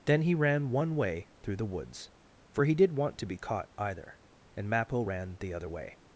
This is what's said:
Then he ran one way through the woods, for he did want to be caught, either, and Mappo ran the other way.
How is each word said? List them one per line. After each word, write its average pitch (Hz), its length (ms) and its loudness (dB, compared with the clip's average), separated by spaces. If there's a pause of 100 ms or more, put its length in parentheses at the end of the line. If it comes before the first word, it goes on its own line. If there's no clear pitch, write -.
Then 156 180 6
he 175 100 4
ran 147 380 4
one 156 240 2
way 90 340 0 (140)
through 101 140 -2
the 110 80 -2
woods, 78 460 -8 (400)
for 143 140 4
he 156 100 4
did 170 220 4
want 143 220 -2
to 117 60 -6
be 92 120 -6
caught, - 400 -6
either, 101 420 -6 (360)
and 98 120 -6
Mappo 117 400 0
ran 92 360 -6
the 95 120 -6
other 82 160 -6
way. 80 320 -10 (160)